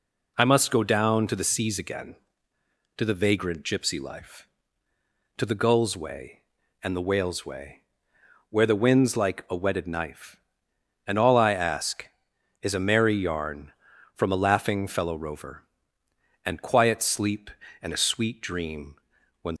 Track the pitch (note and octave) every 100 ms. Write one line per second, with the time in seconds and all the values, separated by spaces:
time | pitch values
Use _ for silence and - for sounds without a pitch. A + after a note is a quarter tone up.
0 | _ _ _ - B2 C#3 - A#2 G#2 G#2+
1 | A2 A2 G#2+ G2 F2+ - A2 G2 E2+ -
2 | - - _ _ _ _ _ _ _ -
3 | A2 F#2 G#2 G#2 F2+ E2 - G2 - D2+
4 | C2+ D#2+ - - _ _ _ _ _ _
5 | _ _ _ - G#2+ G#2+ A#2 A#2 A2+ F#2+
6 | D2+ C#2 C2 - _ _ _ _ G2 F2+
7 | F2+ G2 F#2 E2+ D#2 C2+ C#2+ - _ _
8 | _ _ _ _ _ G#2+ A2 G#2 B2 C3
9 | B2+ A2+ G2 - - F2+ G2 F#2 E2+ E2
10 | D#2 - - - _ _ _ _ _ _
11 | - G2+ B2 B2 A2 F#2+ F2 D2+ - -
12 | - _ _ _ _ _ G2+ F#2+ F#2+ A2
13 | A2+ G#2 F2 D#2 D2+ D2 D2 _ _ -
14 | - - G2+ F#2+ G2 G2+ - G2+ G2 -
15 | E2+ D#2+ D#2 D2 C#2 C#2 _ _ _ _
16 | _ _ _ _ F#2 E2+ - B2 A#2 A2
17 | - - G#2 G#2 - - - - E2+ E2
18 | - - A2+ B2 - F2 E2 D#2 C#2+ D2
19 | _ _ _ _ E2 E2